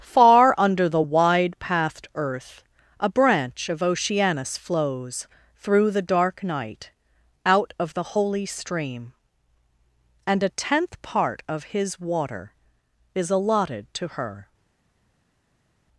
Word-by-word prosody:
Far 245 Hz, +1 st, +8 dB
under 190 Hz, -3 st, +3 dB
the 165 Hz, -1 st, +2 dB
wide 170 Hz, +3 st, +3 dB
pathed 165 Hz, -3 st, -2 dB
earth 135 Hz, -4 st, -7 dB, 0.4 s
a 205 Hz, -, +1 dB
branch 190 Hz, -, +2 dB
of 170 Hz, 0 st, -5 dB
Oceanus 180 Hz, -5 st, 0 dB
flows 135 Hz, -7 st, -4 dB, 0.3 s
through 205 Hz, +1 st, +3 dB
the 200 Hz, 0 st, 0 dB
dark 180 Hz, +1 st, 0 dB
night 140 Hz, -, -7 dB, 0.6 s
out 190 Hz, +2 st, +4 dB
of 170 Hz, -2 st, -4 dB
the 175 Hz, +3 st, -6 dB
holy 200 Hz, -1 st, -1 dB
stream, 130 Hz, -10 st, -7 dB, 1.1 s
and 195 Hz, 0 st, +1 dB
a 195 Hz, -, +1 dB
tenth 300 Hz, -, -2 dB
part -, -, -2 dB
of 155 Hz, -1 st, -8 dB
his 195 Hz, -2 st, -3 dB
water 160 Hz, -, -6 dB, 0.6 s
is 185 Hz, -1 st, -3 dB
allotted 190 Hz, -, -1 dB
to 175 Hz, -, -5 dB
her. 100 Hz, -8 st, -10 dB
175 Hz, 115 wpm, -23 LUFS, 150-200 Hz, 1.1 s, Far